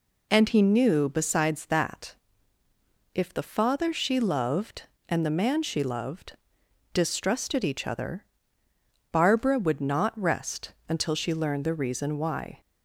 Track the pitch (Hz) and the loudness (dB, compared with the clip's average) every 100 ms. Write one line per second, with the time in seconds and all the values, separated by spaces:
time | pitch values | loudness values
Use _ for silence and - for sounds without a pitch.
0 | _ _ _ 214 220 214 196 214 254 151 | _ _ _ 4 6 6 6 6 4 4
1 | 139 156 160 165 156 156 - 160 135 - | 2 -2 0 0 0 -2 0 0 0 -6
2 | - - _ _ _ _ _ _ _ _ | -18 -20 _ _ _ _ _ _ _ _
3 | _ - 180 - - - 226 277 339 320 | _ -4 -4 -6 -4 0 0 0 -2 -2
4 | - 254 214 143 120 156 220 - - _ | -2 0 0 0 0 -2 -4 -14 -20 _
5 | _ 170 156 156 220 311 311 - 135 120 | _ -2 0 0 0 0 -2 -2 -2 -4
6 | 120 170 - - _ _ _ _ _ - | -6 -10 -16 -20 _ _ _ _ _ -2
7 | 170 - 185 220 - 269 180 135 - - | 0 -2 -2 -2 -2 -2 -2 -4 -6 -6
8 | 113 196 _ _ _ _ _ _ _ _ | -6 -8 _ _ _ _ _ _ _ _
9 | _ 165 175 220 262 269 170 147 139 143 | _ 2 4 4 2 2 0 0 0 0
10 | 190 - 185 135 - - - _ - 160 | -2 -2 -2 -2 -6 -12 -14 _ -6 -4
11 | - 156 - 160 156 143 147 160 131 127 | -2 -2 -2 -2 -2 -2 -2 -2 -4 -2
12 | 147 151 160 131 123 - _ _ | -4 -2 -4 -4 -8 -14 _ _